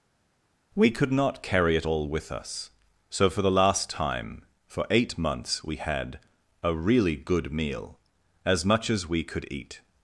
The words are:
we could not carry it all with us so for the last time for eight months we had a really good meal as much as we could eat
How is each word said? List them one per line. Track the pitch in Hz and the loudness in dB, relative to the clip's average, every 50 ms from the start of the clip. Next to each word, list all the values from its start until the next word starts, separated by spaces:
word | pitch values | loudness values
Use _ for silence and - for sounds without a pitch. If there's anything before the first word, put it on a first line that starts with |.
| _ _ _ _ _ _ _ _ _ _ _ _ _ _ _ | _ _ _ _ _ _ _ _ _ _ _ _ _ _ _
we | 202 214 233 | 4 4 4
could | - - 147 127 | 4 2 0 2
not | 135 135 139 131 - - | 2 2 2 0 -2 -4
carry | - - 104 92 87 82 82 | -6 0 2 4 4 4 4
it | 80 76 | 2 2
all | 80 80 78 76 | 0 -2 -2 -2
with | 73 76 78 - - | -2 -4 -6 -6 -6
us | - 52 - - - - - - _ _ _ _ _ _ _ _ | -10 -10 -10 -10 -12 -12 -14 -16 _ _ _ _ _ _ _ _
so | - - 98 | 0 2 2
for | 95 87 104 | 2 4 2
the | 95 95 | 2 4
last | 95 95 95 98 95 - - - | 6 6 6 4 4 2 -4 -6
time | - - 78 71 64 62 55 53 57 - - _ _ _ _ | -4 -4 -4 -2 -2 -6 -8 -10 -14 -16 -18 _ _ _ _
for | _ - 90 - - | _ -6 -6 -2 2
eight | 98 117 123 - - | 2 2 2 0 -4
months | - 82 76 67 62 - - - - - | -4 -2 -2 -2 -4 -6 -8 -8 -6 -6
we | 80 76 | -8 -8
had | - - 80 73 67 64 64 62 - _ _ _ _ _ _ _ _ | -6 -4 -4 -4 -4 -6 -8 -12 -16 _ _ _ _ _ _ _ _
a | - 85 82 | -2 -2 -2
really | 80 80 98 123 127 101 87 78 | 0 2 2 4 4 4 2 0
good | 69 - - 90 85 73 71 | -2 -2 -2 -2 0 0 -2
meal | 71 80 80 71 65 57 50 - - _ _ _ _ _ _ _ _ _ _ | -4 -4 -2 -2 -4 -6 -10 -12 -16 _ _ _ _ _ _ _ _ _ _
as | 90 95 90 87 | 0 0 2 2
much | 98 110 113 - | 2 2 2 2
as | - 113 101 87 | -2 -2 -2 -2
we | 78 85 82 78 | -2 -2 -2 -2
could | - - 82 - - | -4 -8 -8 -8 -8
eat | - 69 58 _ - - _ _ _ _ | -12 -12 -12 _ -20 -20 _ _ _ _